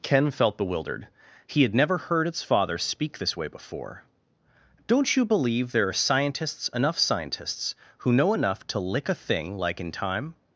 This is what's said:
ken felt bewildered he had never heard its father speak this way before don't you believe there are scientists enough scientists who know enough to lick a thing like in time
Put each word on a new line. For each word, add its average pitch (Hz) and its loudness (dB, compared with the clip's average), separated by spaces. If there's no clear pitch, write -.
ken 143 2
felt 117 0
bewildered 80 -4
he 147 4
had 110 2
never 156 2
heard 165 -2
its - -6
father 92 2
speak - -6
this - -4
way 80 -4
before - -12
don't 262 4
you 254 4
believe 127 2
there 107 2
are 92 -2
scientists 143 -2
enough 139 0
scientists - -2
who 123 2
know 156 4
enough 107 -2
to 110 -2
lick 95 -2
a 190 0
thing 92 -2
like 90 -2
in 85 -4
time 104 -4